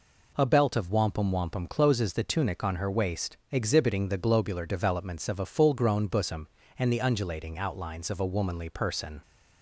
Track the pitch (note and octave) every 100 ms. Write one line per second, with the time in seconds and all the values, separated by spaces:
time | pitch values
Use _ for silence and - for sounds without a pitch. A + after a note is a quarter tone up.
0 | _ _ _ - C3 D3 C#3+ A#2+ F2+ A2
1 | A2 - G2+ F#2 E2+ G2 E2+ - D3 A#2+
2 | G#2+ - - - B2 F2 G2+ F2+ G2 G2+
3 | G2 E2 - - _ C3+ G#2+ D3 B2 G2
4 | G2 F#2+ A2+ A2+ G2+ F2+ E2 F#2 F#2+ F2+
5 | F#2 E2+ - F#2+ F#2+ - D#3 C3+ A#2 G#2
6 | G#2 A2 - D#2+ D2+ _ _ - B2 A#2+
7 | B2+ G#2+ F#2 D#2+ D#2+ D#2+ G2 G2 E2 E2
8 | E2 F#2+ F#2+ F#2+ G2 E2+ E2 - G2+ -
9 | D#2 D2+ _ _ _ _